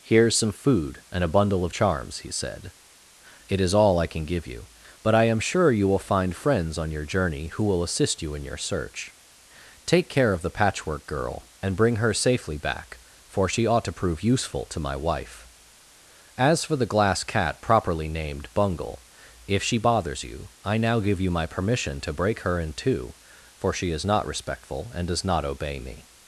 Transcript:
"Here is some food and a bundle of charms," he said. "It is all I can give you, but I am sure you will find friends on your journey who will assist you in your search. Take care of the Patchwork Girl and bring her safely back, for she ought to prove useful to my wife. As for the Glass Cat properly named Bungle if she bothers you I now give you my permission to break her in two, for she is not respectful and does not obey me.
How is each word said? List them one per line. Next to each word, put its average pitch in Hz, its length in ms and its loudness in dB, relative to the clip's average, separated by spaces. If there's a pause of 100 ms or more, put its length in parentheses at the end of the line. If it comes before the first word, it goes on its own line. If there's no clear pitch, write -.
"Here 113 240 6
is 110 100 2
some 110 140 0
food 90 600 0
and 90 120 0
a 82 100 0
bundle 98 300 4
of 87 100 -4
charms," 76 480 -2
he - 120 -12
said. - 400 -8 (760)
"It 95 100 4
is 92 160 4
all 101 240 6
I 82 80 2
can 80 180 -6
give 82 220 -4
you, 58 220 -12 (340)
but 110 100 4
I 113 120 6
am 113 160 2
sure 170 320 2
you 101 160 4
will 98 100 4
find 92 340 0
friends 87 460 -2
on 80 140 -4
your 76 120 -6
journey 80 440 -2
who - 160 -4
will 92 180 0
assist - 400 -2
you 76 100 -6
in 73 120 -8
your 65 120 -10
search. - 580 -8 (720)
Take 170 240 2
care 120 240 4
of 87 80 -2
the 87 100 -2
Patchwork 87 560 -2
Girl 64 380 -6 (160)
and 98 140 -2
bring 113 220 4
her 107 160 2
safely 117 440 0
back, 69 440 -8 (260)
for 95 220 0
she 113 180 0
ought 113 180 2
to 95 80 -4
prove 85 300 -2
useful 107 440 0
to - 120 -8
my 69 160 -4
wife. 71 540 -4 (880)
As 151 260 4
for 156 140 -2
the 123 100 2
Glass 101 380 4
Cat 85 360 -2
properly 87 460 2
named 76 480 -6
Bungle 90 480 -2 (460)
if 98 140 0
she - 160 0
bothers 107 440 0
you - 280 -14 (120)
I 104 140 0
now 113 240 2
give 98 180 0
you 92 120 0
my 82 160 0
permission 92 540 -4
to 80 120 -6
break 90 280 -2
her 87 200 -2
in 78 120 -6
two, 71 420 -4 (420)
for 95 160 -2
she 90 180 -2
is 80 140 -4
not 101 220 0
respectful 71 680 -8
and 87 140 -4
does 87 160 -4
not 85 200 0
obey 71 360 -6
me. - 280 -14 (180)